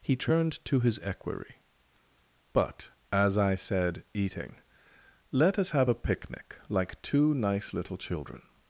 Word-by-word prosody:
He 135 - +2
turned 160 +4 +1
to 135 - +3
his 120 -3 +2
equerry. 100 -1 -7 1.0
"But, - - 0 0.2
as 100 0 +4
I 100 -2 +4
said 90 -2 -1
'eating,' 100 -2 -4 0.7
let 175 +10 +4
us 190 - +1
have 130 -5 +3
a 120 - +4
picnic - - -5
like 95 -3 -1
two 150 +1 +3
nice 100 -6 -1
little - - -5
children. 60 -1 -7
105 Hz, 140 wpm, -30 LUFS, 100-145 Hz, 1.0 s, as